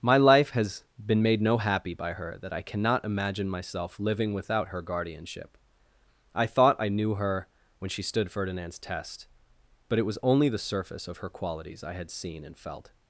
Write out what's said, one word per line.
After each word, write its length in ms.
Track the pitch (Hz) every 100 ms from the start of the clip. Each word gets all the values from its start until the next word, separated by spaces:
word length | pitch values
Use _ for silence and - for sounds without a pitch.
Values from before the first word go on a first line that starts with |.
My 140 | 117 135
life 340 | 139 139 147
has 320 | 123 104 - _ -
been 180 | 107 110
made 200 | 110 110
no 180 | 107 117
happy 340 | 104 95 90
by 220 | 85 85
her 240 | 87 85 -
that 140 | 95
I 80 | 82
cannot 420 | - 104 110 123
imagine 460 | 110 101 98 98 98
myself 500 | 92 - 92 87 -
living 320 | 104 110 107
without 360 | 101 - 110 -
her 120 | 90
guardianship. 800 | 85 87 85 78 82 - - _ _ _ _ _ _ _ _
I 120 | - 113
thought 300 | - 131 -
I 100 | 107
knew 280 | 104 107 101
her 320 | 101 95 - _ _ _
when 100 | 95
she 100 | -
stood 320 | 95 117 95
Ferdinand's 460 | 104 95 92 85 -
test, 480 | - 85 - - - _ _ _ _ _ _
but 80 | 110
it 80 | 107
was 100 | 101
only 260 | 131 139 147
the 100 | 107
surface 480 | - 98 92 82 -
of 120 | 85
her 100 | 90
qualities 560 | - 90 80 80 120
I 80 | 82
had 180 | 90 82
seen 360 | - 90 80 73
and 100 | 76
felt. 360 | 82 71 - _